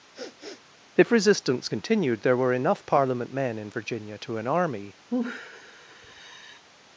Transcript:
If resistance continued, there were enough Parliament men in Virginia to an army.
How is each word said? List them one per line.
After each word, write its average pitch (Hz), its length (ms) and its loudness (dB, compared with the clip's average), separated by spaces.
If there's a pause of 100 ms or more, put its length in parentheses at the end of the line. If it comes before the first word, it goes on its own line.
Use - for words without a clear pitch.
(960)
If 170 140 6
resistance 196 580 2
continued, 127 560 0
there 127 140 4
were 127 180 2
enough 143 320 0
Parliament 131 480 0
men 127 260 -2
in 107 120 -10
Virginia 107 520 -8
to 113 160 -6
an 110 100 -4
army. 131 480 -2 (2000)